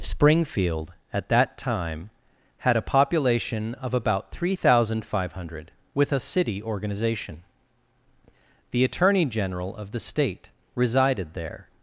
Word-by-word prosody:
Springfield, 100 - +2 0.2
at - - -4
that - - +3
time, 80 +3 -4 0.5
had - - +3
a - - +2
population 125 -6 +1
of 125 -1 -5
about 110 -5 -1
three 180 +2 -2
thousand 115 - +3
five 95 -5 -3
hundred, 85 -2 -10 0.2
with 145 +1 +2
a 135 - +2
city 140 - +2
organization. 105 -4 -3 1.3
The 125 +1 +3
Attorney 185 +5 +3
General 95 -6 -4
of 105 -2 -11
the 120 - -4
State - - -1 0.2
resided 125 -8 +2
there. 80 -3 -9
110 Hz, 125 wpm, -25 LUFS, 95-135 Hz, 1.3 s, that